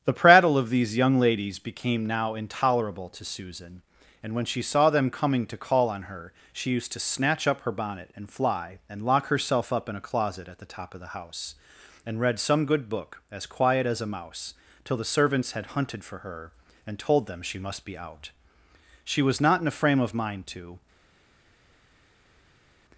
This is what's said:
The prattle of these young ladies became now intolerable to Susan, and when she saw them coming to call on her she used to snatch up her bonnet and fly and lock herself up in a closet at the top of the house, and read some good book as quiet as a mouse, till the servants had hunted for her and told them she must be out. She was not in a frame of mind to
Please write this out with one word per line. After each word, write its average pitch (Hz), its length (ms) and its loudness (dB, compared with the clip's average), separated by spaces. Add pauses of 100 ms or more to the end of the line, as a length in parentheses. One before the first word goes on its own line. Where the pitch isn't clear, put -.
The 135 80 2
prattle 175 440 10
of 120 140 0
these 117 260 2
young 131 220 6
ladies 104 400 2
became 117 480 -4
now 113 260 -2
intolerable 107 760 0
to - 160 -16
Susan, 90 580 -12 (400)
and 110 100 -6
when 120 120 -2
she 117 180 -4
saw 151 260 6
them 139 220 2
coming 135 340 0
to 107 120 -10
call 127 320 2
on 101 140 -6
her 90 300 -14 (180)
she - 200 -4
used 123 220 -2
to 117 60 -10
snatch 143 480 -2
up 139 140 0
her 123 100 -2
bonnet 101 440 -8
and 104 140 -12
fly 95 500 -4 (100)
and 104 160 -10
lock 131 220 4
herself 131 440 0
up 117 160 -2
in 104 80 -8
a 98 60 -10
closet 101 460 -4
at 90 100 -16
the - 80 -16
top 92 300 -14
of 90 60 -14
the 87 80 -14
house, - 440 -12 (500)
and 113 160 -6
read 120 200 2
some 151 260 2
good 139 240 -2
book 98 320 -8 (100)
as 98 140 -10
quiet 131 400 2
as 117 160 -2
a 107 60 -4
mouse, 90 480 -10 (280)
till 131 140 -2
the 110 80 -6
servants 139 460 2
had 107 160 -8
hunted 127 360 -4
for 92 160 -14
her 85 320 -12 (360)
and 107 100 -8
told 143 300 2
them 87 160 -10
she - 160 -8
must 98 260 -10
be 95 100 -10
out. 80 360 -14 (760)
She - 160 -2
was 135 180 2
not 170 220 4
in 165 60 0
a 139 100 -2
frame 143 220 4
of 113 160 0
mind 104 320 -4
to 87 340 -14 (2250)